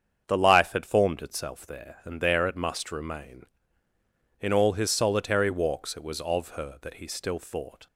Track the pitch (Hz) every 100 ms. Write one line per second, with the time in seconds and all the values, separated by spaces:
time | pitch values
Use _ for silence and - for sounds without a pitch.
0 | _ _ - 98 95 92 87 92 - 107
1 | 98 80 71 - 71 62 - 69 - -
2 | 85 85 87 85 90 90 87 - - 78
3 | 80 78 67 64 - _ _ _ _ _
4 | _ _ _ _ 101 101 104 95 104 -
5 | 110 104 - 101 101 90 82 71 - -
6 | 76 78 76 87 82 - 71 67 90 -
7 | 85 - 95 85 - 82 67 - -